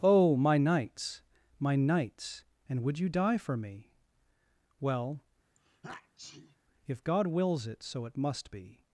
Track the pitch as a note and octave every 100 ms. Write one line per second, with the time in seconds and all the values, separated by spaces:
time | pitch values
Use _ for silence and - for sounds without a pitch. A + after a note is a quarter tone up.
0 | F#3 G3+ F3 C3+ D3 D3 C#3+ F3 A2+ -
1 | - - _ _ _ _ C#3 C#3 C3+ E3+
2 | A2 - - - _ _ - B2+ B2 D3+
3 | F3+ F3 G3 A#3 - B2 G#2+ G2 - _
4 | _ _ _ _ _ _ _ _ C#3 B2+
5 | B2 D3 _ _ _ _ _ _ - -
6 | _ _ - - - _ _ _ - B2+
7 | - F3+ F#3+ E3 F#3 D#3+ A2+ A2 - C3+
8 | A#2 C3+ C#3+ B2+ - G#2 F#2 - _